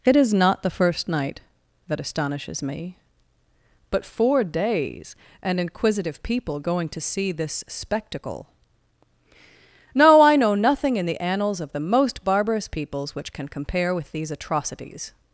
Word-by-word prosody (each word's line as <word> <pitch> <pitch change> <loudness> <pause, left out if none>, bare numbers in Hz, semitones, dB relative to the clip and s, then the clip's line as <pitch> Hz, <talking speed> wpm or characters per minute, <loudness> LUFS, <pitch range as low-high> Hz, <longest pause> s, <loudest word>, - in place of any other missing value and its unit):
It 255 +1 +6
is 270 -7 +5
not 190 -1 +4
the 185 - 0
first 175 -3 0
night 150 -6 -3 0.5
that 150 -1 -3
astonishes 145 -2 -5
me; 165 +7 -8 0.9
but - - -1
four 255 +3 +2
days! 195 +5 -3 0.3
and 180 -2 -1
inquisitive 180 -2 -2
people 230 -12 -4
going 170 +2 -2
to 160 - -10
see 195 +4 -2
this 160 -3 -5
spectacle! 215 +1 -7 1.5
No, 310 +2 +10
I 300 0 +8
know 220 -6 +4
nothing 260 +5 +2
in 190 - -1
the 165 -1 -3
annals 195 +2 -1
of 150 -3 -9
the 145 +1 -4
most 245 - +1
barbarous 205 +2 +1
peoples 145 -2 -7
which 145 - -9
can 140 -1 -9
compare 175 +5 -2
with 165 -5 -7
these 155 0 -6
atrocities." 150 +1 -6
180 Hz, 150 wpm, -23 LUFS, 155-215 Hz, 1.5 s, No